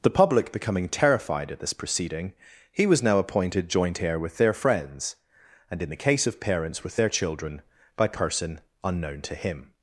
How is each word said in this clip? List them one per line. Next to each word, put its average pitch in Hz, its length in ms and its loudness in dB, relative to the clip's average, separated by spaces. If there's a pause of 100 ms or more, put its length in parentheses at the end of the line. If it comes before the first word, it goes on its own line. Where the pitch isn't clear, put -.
The - 60 6
public 131 420 4
becoming 95 380 -2
terrified 82 600 0
at 69 80 -10
this - 140 -6
proceeding, 85 600 -6 (380)
he 202 160 2
was 151 160 4
now 107 160 6
appointed 92 500 0
joint 90 320 0
heir 82 160 0
with 80 200 -6
their 113 160 4
friends, 73 640 -2 (540)
and 85 120 -6
in 85 80 -4
the 78 60 -8
case 139 300 2
of 117 140 -2
parents 82 440 -2
with - 140 -4
their 113 140 2
children, 78 520 -4 (360)
by 110 100 2
person 82 540 -4 (220)
unknown 82 400 -4
to - 120 -10
him. 73 380 -8 (100)